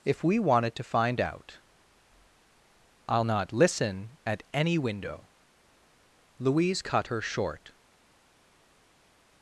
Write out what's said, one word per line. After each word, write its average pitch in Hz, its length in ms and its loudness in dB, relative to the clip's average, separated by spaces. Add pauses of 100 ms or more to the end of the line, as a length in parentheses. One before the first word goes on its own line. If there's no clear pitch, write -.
"If - 200 -2
we 190 160 4
wanted 120 380 2
to - 140 -10
find 117 300 2
out" - 380 -6 (1500)
"I'll 117 180 2
not 107 280 0
listen 110 640 0 (100)
at 107 180 -4 (100)
any 165 240 2
window!" 101 500 -4 (1080)
Louise 160 440 2
cut - 280 -2
her 113 160 -6
short. 87 500 -4 (1700)